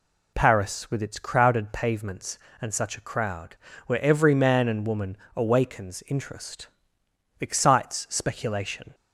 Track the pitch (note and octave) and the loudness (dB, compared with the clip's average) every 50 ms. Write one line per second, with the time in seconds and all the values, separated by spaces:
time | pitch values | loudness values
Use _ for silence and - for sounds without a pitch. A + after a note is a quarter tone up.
0 | _ _ _ _ _ _ _ - D3 C3 A2+ G#2 G2 - - - - - B2 G#2 | _ _ _ _ _ _ _ 4 4 6 6 4 2 -2 -8 -12 -8 -6 -4 -4
1 | G#2+ G#2 - - - - - B2+ A#2+ B2+ A#2+ A2+ G#2+ G#2+ G#2+ - - A#2 A#2 G#2 | -4 -6 -8 -14 -12 -2 2 4 4 6 4 2 -4 -4 -6 -4 -2 -2 -2 -2
2 | A2 G2+ F#2 - - - - _ _ - - _ - A2 - - A2+ - - - | -6 -10 -10 -10 -12 -14 -14 _ _ -20 -14 _ -8 -6 -4 -4 -4 -6 -6 -14
3 | _ - - B2 A2+ G2+ F2+ E2 E2 - - _ _ - - - - - B2 A#2 | _ -6 -4 -2 -2 -2 -4 -8 -12 -16 -20 _ _ -20 -20 -20 -4 -4 -2 0
4 | - C#3+ D3+ D3 D#3+ D3+ C#3+ C3+ C3+ C3 B2+ B2+ B2 A#2+ A2 G#2+ G#2 A2+ A2 G#2 | 4 2 4 6 6 6 6 6 6 6 6 4 4 2 0 -2 -2 -2 -4 -4
5 | G2+ F#2+ F#2 _ - _ _ C3 A#2+ A2 A#2+ B2+ C3 B2+ - - G2+ F#2 F2 - | -4 -6 -8 _ -18 _ _ -4 0 2 4 4 2 0 -4 -14 -14 -12 -14 -14
6 | - - C#3 - - - - - - - - - - _ _ _ _ _ _ _ | -8 -6 -6 -6 -4 -8 -14 -14 -14 -16 -16 -16 -18 _ _ _ _ _ _ _
7 | _ _ _ _ _ _ _ _ C#3 - - - - D3 C3 A#2+ - - - - | _ _ _ _ _ _ _ _ -10 -6 -4 2 4 4 4 4 2 -4 -10 -10
8 | - _ - - - C#3 - - - A#2 G#2 G2+ G2+ - - - - - - _ | -10 _ -8 -4 -4 -4 -6 -4 -6 -4 -4 -4 -4 -6 -10 -12 -14 -20 -20 _
9 | _ _ | _ _